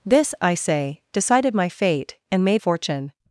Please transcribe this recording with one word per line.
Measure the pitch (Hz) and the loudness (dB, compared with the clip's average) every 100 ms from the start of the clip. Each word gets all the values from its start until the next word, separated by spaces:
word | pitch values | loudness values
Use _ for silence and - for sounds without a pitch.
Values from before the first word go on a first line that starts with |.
This, | 196 269 294 - | 4 2 2 -2
I | 180 | -2
say, | 175 - 151 139 147 _ | 0 -2 -2 -4 -10 _
decided | 202 - 247 262 | -4 2 2 2
my | 214 180 | 0 -2
fate, | - 190 147 - - _ | 0 0 0 -4 -16 _
and | 190 | 0
made | 190 214 | 2 0
fortune. | - 170 - 139 143 _ _ | 0 -2 -4 -6 -8 _ _